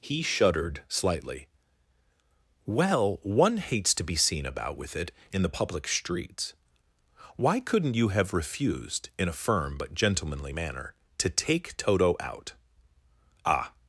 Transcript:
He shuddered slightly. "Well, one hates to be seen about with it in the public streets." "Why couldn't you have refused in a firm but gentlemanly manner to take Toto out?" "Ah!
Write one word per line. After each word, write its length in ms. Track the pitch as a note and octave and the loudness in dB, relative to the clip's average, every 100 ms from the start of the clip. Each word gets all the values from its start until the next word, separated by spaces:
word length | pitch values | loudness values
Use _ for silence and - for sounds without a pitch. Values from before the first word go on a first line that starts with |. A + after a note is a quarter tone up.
He 220 | - D3+ | -4 -4
shuddered 580 | D#3+ - G2+ E2 E2+ D2 - | -2 4 4 4 -2 -6 -6
slightly. 600 | - F#2+ E2 B1+ C2+ - _ _ _ _ _ _ _ _ _ _ _ | -2 0 -2 -6 -12 -14 _ _ _ _ _ _ _ _ _ _ _
"Well, 540 | - A2 F#3+ D#3 G2+ F2+ | -2 2 4 4 4 2
one 360 | G2 G#2+ F#3+ A#3 | 2 4 6 4
hates 360 | - A2+ F2+ | -2 0 0
to 100 | - | 0
be 120 | E2 | 0
seen 320 | E2 - D#2+ C2+ | 0 0 0 -4
about 320 | C2 A1 C2 | -6 -8 -8
with 180 | C2+ | -8
it 160 | - - _ - | -8 -8 _ -6
in 80 | F#2+ | 0
the 140 | F2+ | 0
public 340 | - - D#2 - | 0 -2 -2 -4
streets." 680 | - - - - - - - _ _ _ _ _ _ - | -4 -2 -6 -6 -10 -12 -12 _ _ _ _ _ _ -18
"Why 240 | - C3+ A#3 | 0 2 2
couldn't 360 | B3+ A3 D3+ | 2 2 2
you 140 | A2+ A2 | 2 4
have 220 | G2 F#2+ | 4 2
refused 760 | F2+ D#2+ - C3+ C2 G#1 - - - | 0 -2 -2 -2 -2 -6 -10 -10 -4
in 100 | F2+ | -4
a 120 | - | -2
firm 360 | - G2+ C#2+ | 0 0 0
but 200 | C#2 - | -6 -8
gentlemanly 580 | - G#2+ F#2+ D#2 C#2+ C#2 | 0 2 2 -4 -6 -8
manner 440 | D#2 D#2+ C2 - _ _ - | -6 -6 -8 -12 _ _ -4
to 100 | F#3 | -2
take 480 | - - E3+ - - | -2 0 -2 -2 -4
Toto 400 | - F#2+ F2+ E2 | 0 4 4 2
out?" 340 | C2 - - - _ _ _ _ _ _ _ _ | -6 -10 -16 -20 _ _ _ _ _ _ _ _
"Ah! 280 | - C#2 - _ | 0 0 0 _